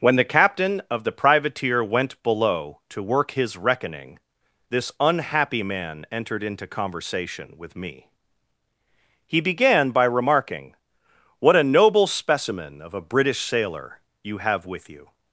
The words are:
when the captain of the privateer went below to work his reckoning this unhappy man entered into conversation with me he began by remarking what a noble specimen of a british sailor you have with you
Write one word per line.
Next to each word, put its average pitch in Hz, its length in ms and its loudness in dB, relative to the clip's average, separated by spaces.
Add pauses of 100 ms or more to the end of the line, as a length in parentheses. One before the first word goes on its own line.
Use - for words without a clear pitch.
when 127 160 6
the 123 80 4
captain 190 640 2
of 113 160 -6
the 113 80 0
privateer 139 720 2
went 120 400 -2
below 98 680 -2
to 107 120 -10
work 123 300 -2
his 127 240 -4
reckoning 87 640 -6 (520)
this 123 280 -4
unhappy 151 640 0
man 87 480 -8
entered 110 320 -8
into 101 240 -8
conversation 87 920 -8
with 82 200 -16
me 80 320 -12 (1200)
he 160 120 2
began 175 500 2
by 123 140 4
remarking 123 720 0 (640)
what 151 160 6
a 165 80 6
noble 190 440 4
specimen 87 760 -4
of 85 140 -14
a 98 80 -6
british 131 380 0
sailor 87 600 -4 (220)
you 104 160 -8
have 101 260 -2
with 90 240 -10
you 71 220 -20 (220)